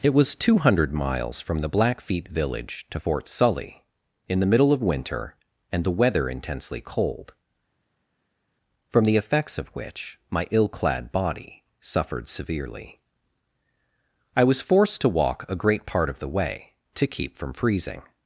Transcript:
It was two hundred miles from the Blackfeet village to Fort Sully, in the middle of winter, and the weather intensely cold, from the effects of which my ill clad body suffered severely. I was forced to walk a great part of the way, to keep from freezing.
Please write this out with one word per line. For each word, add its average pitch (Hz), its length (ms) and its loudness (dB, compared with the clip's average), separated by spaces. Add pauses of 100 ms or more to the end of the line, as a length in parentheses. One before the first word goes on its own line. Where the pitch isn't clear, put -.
It 135 140 2
was 143 180 6
two - 240 4
hundred 90 340 4
miles 65 500 -2
from 80 180 -2
the 76 100 -2
Blackfeet 101 580 0
village 67 640 -6
to 82 100 -6
Fort 78 300 -2
Sully, - 560 -2 (460)
in 92 100 0
the 95 80 2
middle 135 260 6
of 135 80 0
winter, 65 540 -4 (380)
and 87 100 0
the 87 160 0
weather 104 300 2
intensely 65 520 -8
cold, - 540 -6 (1600)
from 110 160 4
the 110 100 4
effects 147 420 -2
of - 160 -10
which - 440 -12 (120)
my 85 200 0
ill 107 180 4
clad 64 420 -2
body - 540 -4 (160)
suffered - 480 -4
severely. 60 720 -8 (1400)
I 127 80 4
was 131 160 4
forced 196 420 4
to 139 60 4
walk 76 400 0
a 92 80 -4
great 107 300 0
part 82 240 0
of 67 100 -10
the 69 80 -6
way, 80 460 -4 (220)
to 143 100 2
keep - 320 -8
from 67 160 -8
freezing. - 480 -2 (240)